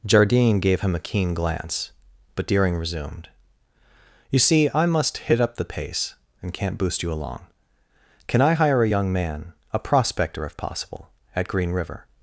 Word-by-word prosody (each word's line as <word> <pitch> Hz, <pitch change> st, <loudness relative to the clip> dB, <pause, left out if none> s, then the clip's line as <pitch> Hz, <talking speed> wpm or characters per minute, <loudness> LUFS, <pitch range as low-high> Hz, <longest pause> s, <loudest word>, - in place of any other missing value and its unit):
Jardine 105 Hz, +1 st, +5 dB
gave 95 Hz, -1 st, +2 dB
him 95 Hz, -3 st, -1 dB
a -, -, -3 dB
keen 90 Hz, -1 st, -2 dB
glance, 85 Hz, -1 st, -3 dB, 0.4 s
but -, -, -4 dB
Deering 95 Hz, -3 st, +2 dB
resumed. 80 Hz, -3 st, -7 dB, 1.0 s
"You 135 Hz, -, +4 dB
see, 155 Hz, +2 st, +6 dB
I 155 Hz, +3 st, +3 dB
must 155 Hz, -6 st, +1 dB
hit 115 Hz, -, +2 dB
up 120 Hz, 0 st, 0 dB
the -, -, -3 dB
pace -, -, -5 dB, 0.3 s
and 90 Hz, -, -8 dB
can't 95 Hz, +1 st, -4 dB
boost 95 Hz, -5 st, -1 dB
you 85 Hz, -, -3 dB
along. 75 Hz, -2 st, -8 dB, 0.8 s
Can 120 Hz, -, +2 dB
I 150 Hz, +4 st, +6 dB
hire 150 Hz, -6 st, +4 dB
a 115 Hz, -, +3 dB
young 100 Hz, -3 st, 0 dB
man, 85 Hz, -2 st, -4 dB, 0.2 s
a -, -, -1 dB
prospector -, -, 0 dB
if -, -, -14 dB
possible, -, -, -8 dB, 0.3 s
at 90 Hz, 0 st, -1 dB
Green 90 Hz, -2 st, -2 dB
River?" 90 Hz, -3 st, -5 dB
95 Hz, 170 wpm, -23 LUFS, 85-120 Hz, 1.0 s, see